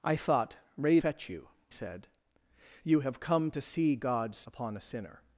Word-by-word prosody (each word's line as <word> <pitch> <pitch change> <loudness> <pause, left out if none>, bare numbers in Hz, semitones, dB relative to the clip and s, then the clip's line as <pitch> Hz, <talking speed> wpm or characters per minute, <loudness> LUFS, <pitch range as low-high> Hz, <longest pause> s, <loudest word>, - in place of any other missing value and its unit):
I 155 - +3
thought 155 - +1 0.2
ray 150 +4 +6
fetch 155 -3 0
you," - - -11 0.2
said." - - -10 0.7
You 155 -1 +5
have 135 -4 -4
come 160 -1 +2
to 145 - -5
see 155 +1 +2
God's 115 -5 -3
upon 115 -1 -8
a 100 - -11
sinner. - - -10
145 Hz, 165 wpm, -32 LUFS, 120-155 Hz, 0.7 s, ray